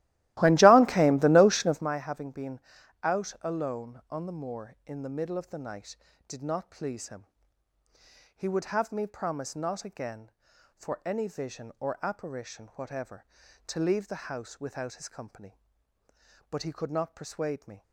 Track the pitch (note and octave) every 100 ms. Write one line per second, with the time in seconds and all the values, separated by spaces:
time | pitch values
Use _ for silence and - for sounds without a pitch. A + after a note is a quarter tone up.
0 | _ _ _ - E3 D#3+ G3 B3 A#3+ F#3+
1 | D3 C#3 D3+ E3 G3+ - F3+ D3 D3+ D3
2 | C#3+ C#3+ C#3 C3 C3+ B2+ _ - - _
3 | D#3+ F#3+ G3 - E3+ E3 C#3+ A#2+ A#2+ B2
4 | _ D#3 F3+ E3+ C3+ A#2 A2 - - C#3+
5 | C3+ C#3 E3 F3+ F3 D#3+ B2 G#2 - -
6 | _ _ _ C#3 D3 E3 - - D3 A#2
7 | - G2+ G2 _ _ _ _ _ _ _
8 | - - _ _ F#3+ F#3+ F#3 G#3+ A3 G#3
9 | G#3 - F3+ D3+ C3 D#3 E3 F#3+ G3+ -
10 | B2 A2 A2+ _ _ _ _ _ - D3
11 | F3 A3 G#3+ D#3+ C3 - A2+ - C#3 -
12 | F3+ G3+ F3 C3 A2+ - A2 - C3 C#3
13 | B2 G2 _ _ - - - D#3+ E3 G3+
14 | G3+ F#3+ - C3 A#2 - C#3 C#3 B2+ -
15 | - - A2 - G2 _ _ _ _ _
16 | _ _ _ _ _ D3 E3 - D#3 D#3+
17 | E3 - D#3 - D3+ C#3+ - G#2 _